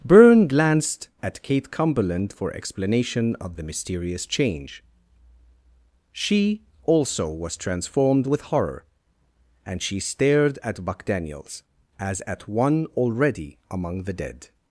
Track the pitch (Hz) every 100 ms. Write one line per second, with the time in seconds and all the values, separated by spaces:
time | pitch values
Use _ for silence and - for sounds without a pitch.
0 | - 196 233 233 170 139 160 156 - -
1 | - _ 98 - - 135 - - 160 127
2 | 92 87 101 - 92 82 - - 95 117
3 | 120 120 113 - 92 85 78 - - 90
4 | 87 87 - - 135 151 135 - _ _
5 | _ _ - - _ _ _ _ _ _
6 | _ - - 208 202 208 _ _ - 160
7 | 135 - 82 80 82 - - 90 - 143
8 | 135 135 131 147 - 151 82 65 _ _
9 | _ _ _ _ _ _ - 92 - 98
10 | - - 139 147 147 135 117 101 92 90
11 | - 98 80 71 - - _ _ _ -
12 | 98 95 - 90 - 107 135 156 160 -
13 | 123 113 147 113 73 _ _ 92 87 92
14 | 90 85 69 64 - _ _